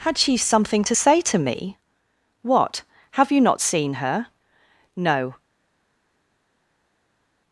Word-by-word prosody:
"Had 325 0 -2
she 275 -4 +3
something 215 -2 +1
to 235 +4 -1
say 285 +8 +4
to - - 0
me?" 155 - -5 0.6
"What! 255 +2 0 0.3
Have 275 +1 +2
you 280 -1 +3
not 240 - +3
seen 145 -5 0
her?" 205 - -3 0.7
"No." 140 -8 -2
215 Hz, 110 wpm, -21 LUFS, -, 0.7 s, say